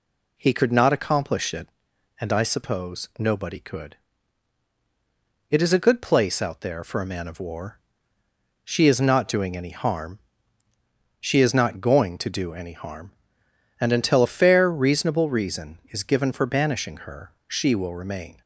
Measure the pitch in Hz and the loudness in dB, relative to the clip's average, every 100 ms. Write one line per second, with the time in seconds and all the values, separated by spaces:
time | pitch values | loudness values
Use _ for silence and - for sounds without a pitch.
0 | _ _ _ _ 139 123 123 120 131 143 | _ _ _ _ 0 2 2 4 4 2
1 | - 147 135 98 - 82 - _ _ _ | 0 -2 0 -4 -4 -8 -12 _ _ _
2 | _ _ 110 104 110 131 - 95 90 90 | _ _ -2 0 0 -2 -4 -6 -6 -10
3 | - - 110 104 92 82 - 82 76 - | -12 -4 -2 -2 -6 -10 -10 -12 -12 -18
4 | _ _ _ _ _ _ _ _ _ _ | _ _ _ _ _ _ _ _ _ _
5 | _ _ _ _ _ 151 170 180 233 247 | _ _ _ _ _ 0 2 4 4 2
6 | - 143 98 - 92 - 98 85 87 113 | 2 2 2 -2 -4 -6 -8 -8 -6 -6
7 | 95 87 85 80 90 82 98 - _ _ | -4 -6 -8 -10 -10 -8 -10 -14 _ _
8 | _ _ _ _ _ _ - - 151 123 | _ _ _ _ _ _ -8 4 4 6
9 | 135 131 107 110 95 90 87 - 123 87 | 4 2 2 -2 -2 -6 -10 -4 -4 -4
10 | 80 95 _ _ _ _ _ _ _ _ | -8 -14 _ _ _ _ _ _ _ _
11 | _ _ - 143 127 131 120 95 123 139 | _ _ 0 4 4 4 0 0 2 4
12 | 98 85 110 95 90 82 87 82 80 78 | 2 -4 -8 -6 -6 -8 -12 -12 -14 -14
13 | 92 _ _ _ _ _ _ _ 120 120 | -16 _ _ _ _ _ _ _ 0 0
14 | - 139 120 - 180 180 180 160 131 147 | 4 4 4 4 6 6 4 2 2 2
15 | 170 156 156 120 95 90 76 85 _ 104 | 0 0 0 0 -2 -4 -8 -16 _ -8
16 | - 135 135 - 127 135 151 127 - 78 | 0 0 0 -2 -2 0 0 -2 -6 -12
17 | - 69 - _ _ - 147 110 90 87 | -14 -14 -18 _ _ -2 0 0 -2 -6
18 | 95 98 82 - | -8 -8 -10 -18